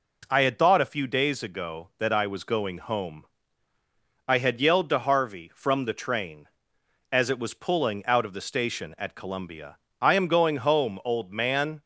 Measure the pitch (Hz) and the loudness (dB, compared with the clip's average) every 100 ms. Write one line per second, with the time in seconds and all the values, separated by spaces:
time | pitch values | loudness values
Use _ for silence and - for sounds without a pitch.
0 | _ _ - 135 135 117 165 190 139 147 | _ _ 0 2 2 6 6 6 4 -2
1 | 131 127 143 131 110 90 85 80 87 _ | -2 0 0 -2 -6 -6 -6 -8 -14 _
2 | 110 107 104 98 - 110 101 87 - 107 | 0 2 0 -4 -2 -2 -2 -6 -4 -4
3 | 90 78 - _ _ _ _ _ _ _ | -4 -10 -20 _ _ _ _ _ _ _
4 | _ _ - 127 131 120 147 180 156 139 | _ _ 0 2 2 2 4 4 2 0
5 | 135 139 123 98 82 _ 143 135 120 - | 2 2 0 -8 -16 _ 0 0 0 -6
6 | - 117 90 76 73 _ _ _ _ _ | -4 -4 -4 -12 -20 _ _ _ _ _
7 | _ 127 123 123 117 - - 175 123 104 | _ 0 0 -2 -4 -6 -2 0 0 -2
8 | 120 123 110 92 - 127 120 - 82 80 | 2 2 0 -8 -6 -4 -4 -6 -10 -8
9 | 98 - 95 95 90 80 71 - _ _ | -10 -8 -8 -8 -8 -12 -16 -18 _ _
10 | 135 190 180 170 165 143 123 151 123 92 | 2 2 2 2 2 0 2 2 0 -4
11 | 123 117 95 104 123 139 151 156 | -4 -4 -4 -4 -2 0 -2 -6